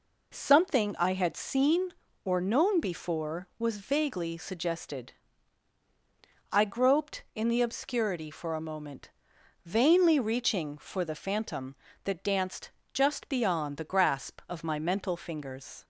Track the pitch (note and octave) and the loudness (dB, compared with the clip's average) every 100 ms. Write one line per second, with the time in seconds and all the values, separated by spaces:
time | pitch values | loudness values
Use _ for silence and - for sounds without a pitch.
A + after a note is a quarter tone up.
0 | _ _ _ - - D4 F#4 B3+ G#3 - | _ _ _ -14 6 6 6 0 0 0
1 | F#3 F#3 F3 - - C4+ C#4+ E4+ F#4 - | 0 2 -2 -2 -4 0 2 2 0 -8
2 | _ _ G3 F3+ F#3 A#3+ F#4+ F#4+ G3+ E3+ | _ _ -2 0 2 2 4 2 0 -4
3 | - D#3+ D3+ E3 F#3 _ A#3 G#3 - D4 | -4 -2 -2 -6 -8 _ -2 -2 -2 0
4 | D4+ F#3+ E3 E3 - E3+ F3 E3 - C3+ | 0 -2 -4 -6 -8 -4 -4 -4 -6 -10
5 | A#2+ _ _ _ _ _ _ _ _ _ | -10 _ _ _ _ _ _ _ _ _
6 | _ _ - _ _ G3 G#3 A3+ B3+ C#4+ | _ _ -20 _ _ 2 2 2 4 4
7 | D4 - - - A#3 A#3+ A#3+ - - A#3+ | 0 -16 -12 -4 0 2 0 -2 -4 -2
8 | G#3+ E3+ D#3 - E3 D#3+ D#3+ D#3 D3 C#3 | 0 -2 -8 -6 -4 -4 -4 -6 -8 -12
9 | - _ _ _ _ _ E3+ G#3 C#4 F4+ | -16 _ _ _ _ _ -4 2 6 8
10 | F4 D4+ G#3+ A#3+ - G3+ D3+ D3+ - F#3+ | 6 6 2 0 0 -2 -4 -8 -6 -2
11 | D#3+ D3+ - G#3 G#3+ C#3+ C3 - - - | -2 -2 -2 -2 -2 -6 -6 -12 -20 -8
12 | - F3+ - G3 F#3 - - _ _ - | -6 -4 -2 0 -2 -6 -16 _ _ 0
13 | C#4 C#4+ - B3+ A3 E3 D3 C#3+ D#3 F#3+ | 0 0 -4 0 0 0 -2 -6 -2 2
14 | E3+ C3+ - - - E3 E3 D3+ D#3+ F#3+ | 2 2 -6 -18 -10 -6 -2 -2 0 -2
15 | F#3+ E3+ - D#3 C#3 C3 - - | -2 -4 -4 -8 -8 -12 -14 -18